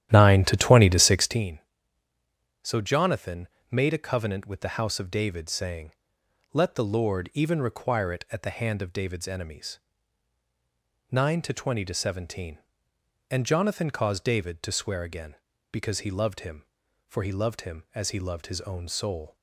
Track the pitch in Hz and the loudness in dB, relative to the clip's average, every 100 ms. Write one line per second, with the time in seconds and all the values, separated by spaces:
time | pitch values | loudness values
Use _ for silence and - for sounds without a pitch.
0 | _ 107 101 98 92 101 - 123 98 87 | _ 10 10 8 6 2 8 10 10 8
1 | - 95 - 113 98 76 _ _ _ _ | 6 4 2 -2 -4 -10 _ _ _ _
2 | _ _ _ _ _ _ - 117 98 139 | _ _ _ _ _ _ -4 -4 0 2
3 | 185 139 - 87 90 _ _ 120 143 156 | 2 0 -4 -10 -12 _ _ 0 0 -2
4 | - 123 107 98 101 95 95 - 110 - | -2 -2 -2 -4 -8 -8 -6 -4 -4 -4
5 | 95 107 107 87 80 - 92 85 78 _ | -4 -4 -2 -4 -8 -6 -6 -8 -12 _
6 | _ _ _ _ _ 139 180 - 104 113 | _ _ _ _ _ -2 -2 0 -2 0
7 | 113 95 87 143 156 165 123 - - 117 | 0 -2 -4 -4 -2 0 -2 -4 -2 0
8 | 92 87 - 110 101 - 117 104 92 101 | -2 -6 -8 -8 -8 -4 -4 -4 -6 -6
9 | 95 87 92 95 82 76 - - _ _ | -6 -6 -8 -8 -8 -12 -14 -16 _ _
10 | _ _ _ _ _ _ _ _ _ _ | _ _ _ _ _ _ _ _ _ _
11 | _ 127 143 170 - 131 139 117 92 87 | _ 0 0 0 -4 -6 -4 -4 -4 -4
12 | 101 92 85 - 85 78 _ _ _ _ | -4 -6 -10 -10 -12 -14 _ _ _ _
13 | _ _ _ 131 120 156 208 - 160 - | _ _ _ -4 0 2 0 -2 -6 -2
14 | 107 98 - 117 87 82 - - - 92 | -2 0 0 -2 -2 -10 -6 -6 -4 -6
15 | 85 82 78 - _ _ _ 110 113 98 | -6 -10 -14 -18 _ _ _ -8 -6 -4
16 | 104 92 110 - 90 76 _ _ _ _ | -4 -2 -4 -4 -12 -14 _ _ _ _
17 | _ - 98 95 113 113 92 80 - 110 | _ -6 -4 -2 -4 -4 -12 -12 -12 -8
18 | 101 101 92 85 - 90 104 90 87 - | -6 -4 -6 -8 -8 -10 -8 -10 -8 -6
19 | 107 85 78 _ | -6 -6 -10 _